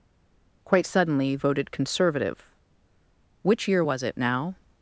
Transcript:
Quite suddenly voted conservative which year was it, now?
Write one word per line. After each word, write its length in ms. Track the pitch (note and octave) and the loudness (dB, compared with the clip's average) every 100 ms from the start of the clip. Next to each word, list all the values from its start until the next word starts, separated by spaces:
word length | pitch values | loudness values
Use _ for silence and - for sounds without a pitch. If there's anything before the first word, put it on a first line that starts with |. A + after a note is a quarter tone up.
| _ _ _ _ _ _ | _ _ _ _ _ _
Quite 220 | - F#3+ - | 2 2 4
suddenly 500 | F#3+ E3 C#3+ C3+ C#3 | 0 2 2 0 0
voted 340 | C#3+ C#3 - | 0 0 -4
conservative 760 | - C3+ - F3+ D3 G2+ - _ _ _ _ _ _ _ _ _ _ | -4 -4 0 0 0 -4 -6 _ _ _ _ _ _ _ _ _ _
which 240 | F#3 A3+ - | 0 0 0
year 160 | F#3 | 0
was 220 | D#3 C3 | 0 -2
it, 160 | B2 - | -4 -2
now? 380 | B2 B2+ D#3+ F#3+ _ _ | -2 -2 -4 -10 _ _